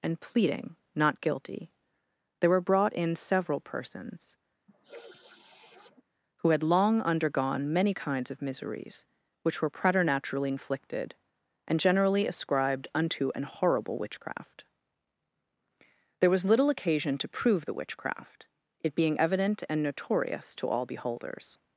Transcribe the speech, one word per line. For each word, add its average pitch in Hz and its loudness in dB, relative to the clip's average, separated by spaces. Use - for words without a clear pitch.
And 165 -2
pleading, - 0
Not 151 2
Guilty, - -4
there 170 4
were 185 4
brought 190 4
in 170 0
several 170 0
persons, - -10
who - 2
had 151 4
long 196 4
undergone 147 0
many 196 2
kinds 139 -4
of 135 -8
Miseries, - -8
which - -2
were 156 0
preternaturally 143 0
inflicted, - -6
and 165 2
generally 196 2
ascribed 135 -2
unto 156 0
an - -4
horrible 135 0
Witchcraft. - -10
There 180 6
was 185 2
little 262 4
occasion 156 0
to - -6
prove 202 2
the - -6
Witchcraft, - -10
it 160 -2
being 156 2
evident 190 0
and 156 0
notorious - -4
to - -4
all 123 -2
beholders. - -8